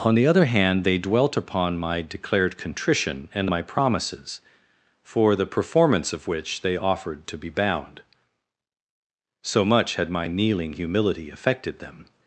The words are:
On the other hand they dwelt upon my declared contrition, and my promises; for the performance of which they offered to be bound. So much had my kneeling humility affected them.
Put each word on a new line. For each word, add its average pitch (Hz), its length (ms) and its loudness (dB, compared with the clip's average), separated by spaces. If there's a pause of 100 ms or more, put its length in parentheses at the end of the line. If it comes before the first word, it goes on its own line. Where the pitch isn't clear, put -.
On 113 120 4
the 120 100 4
other 170 200 6
hand 95 380 2
they 92 140 2
dwelt 110 400 0
upon 87 400 -2
my 85 240 -4
declared 92 560 -2
contrition, 76 800 -4
and 95 160 0
my 85 120 0
promises; 95 800 -4 (640)
for 107 320 4
the 95 100 2
performance 107 640 2
of - 160 -8
which 80 360 -6
they 92 120 0
offered 87 520 -4
to - 100 -12
be 82 140 -10
bound. 85 500 -4 (1400)
So 107 200 2
much 110 340 2
had 85 120 -2
my 85 200 -4
kneeling 87 460 0
humility 87 560 -2
affected 98 500 -4
them. - 260 -18 (220)